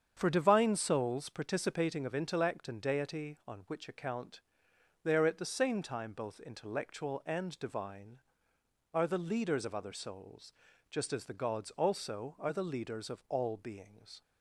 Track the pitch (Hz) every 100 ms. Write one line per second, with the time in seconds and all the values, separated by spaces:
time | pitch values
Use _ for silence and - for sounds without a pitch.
0 | _ - 180 170 160 208 226 208 - 151
1 | 120 127 - - 147 185 185 - 165 156
2 | 131 135 160 175 170 170 - 113 135 143
3 | 143 160 151 147 - 104 92 151 - -
4 | 139 123 107 - _ _ _ _ _ _
5 | 165 156 160 160 175 - 262 214 - 120
6 | 113 104 110 - - 110 107 120 - -
7 | 147 135 - 160 185 147 123 117 98 98
8 | 104 123 _ _ _ _ _ _ _ 165
9 | 165 185 170 220 208 139 107 101 98 -
10 | 117 95 95 - - _ - _ _ 151
11 | - 127 - 101 123 110 107 - 175 190
12 | - 104 127 - 151 160 185 131 113 113
13 | 110 120 _ 131 120 107 120 98 92 104
14 | - - _ _